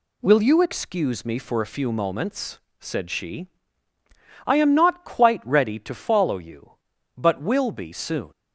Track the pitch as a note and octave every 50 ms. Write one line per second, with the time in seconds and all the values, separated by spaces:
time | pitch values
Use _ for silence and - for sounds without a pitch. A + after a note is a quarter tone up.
0 | _ _ _ _ - G3 G#3 A3 G#3 B3 D#4 E4 F4+ E4+ - - - - - F3+
1 | D#3 C3 A#2+ - - A#2 A2+ C3 - - B2 A2+ G#2+ - - C#3+ C#3 B2 A2+ A2
2 | G2+ F#2+ F#2 G#2+ D#3+ G3+ - - - - - _ _ _ _ _ - - - G#2
3 | F2+ F2 - - G2 E2 F#2 C3 F#3 _ _ _ _ _ _ _ _ _ _ _
4 | _ _ _ _ _ _ - - - - C#4 D4+ D4+ C#4+ C#4+ D#4 E4+ F4+ F4 -
5 | _ - - - A#3+ A#3 A#3 - - A#2+ C3+ D3 C3 A2+ G#2+ G#2+ _ - B2+ -
6 | - - A3+ G#3 F#3+ C3+ G2+ F#2 E2+ E2 D#2+ C#2+ - _ _ _ _ _ _ _
7 | _ _ _ - B2 - E3 - C#3+ F3+ B3 C#4 C4+ A#3 B2 G#2 F2+ D#2+ F2 -
8 | - - E3 C#3+ F2+ D2 _ _ _ _